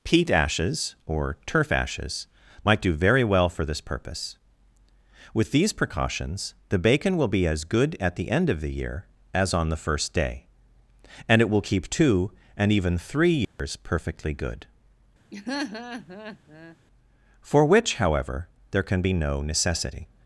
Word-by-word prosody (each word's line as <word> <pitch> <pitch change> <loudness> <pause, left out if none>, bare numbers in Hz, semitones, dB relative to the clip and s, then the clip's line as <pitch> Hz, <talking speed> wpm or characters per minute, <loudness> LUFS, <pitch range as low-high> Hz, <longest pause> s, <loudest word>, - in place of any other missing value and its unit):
Peat 170 0 +4
ashes, 80 -3 +1
or 75 -3 -4
turf - - +1
ashes, 65 -1 -2 0.4
might 105 0 +5
do 95 -4 +1
very 95 - +5
well 95 -5 +4
for 85 -2 -5
this 75 -1 -5
purpose. - - -8 1.0
With 110 - 0
these 180 +10 +4
precautions, 65 +7 -4 0.2
the 100 - +1
bacon 145 - +3
will 145 -4 +2
be 95 -4 +1
as 80 -1 -2
good 120 - +1
at 90 -2 -1
the - - -6
end 175 +4 +2
of 75 - -1
the 75 -2 -5
year 65 -3 -8 0.3
as 95 0 +1
on 85 -3 +1
the 80 - -2
first - - -2
day; - - -3 0.8
and 115 - +8
it 115 -2 +4
will 105 -1 +3
keep 95 -1 -3
two, 110 - +3 0.2
and 105 +1 +2
even 90 -4 +2
three 150 - +2
years, 155 - -3
perfectly 75 -1 -5
good, 65 -3 -9 2.7
for 150 +1 +4
which, 230 +6 +5
however, 75 - -1 0.2
there 95 -1 +1
can 95 -2 -1
be 95 0 +1
no 70 -5 -2
necessity. 85 +3 -1
95 Hz, 150 wpm, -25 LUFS, 80-115 Hz, 2.7 s, and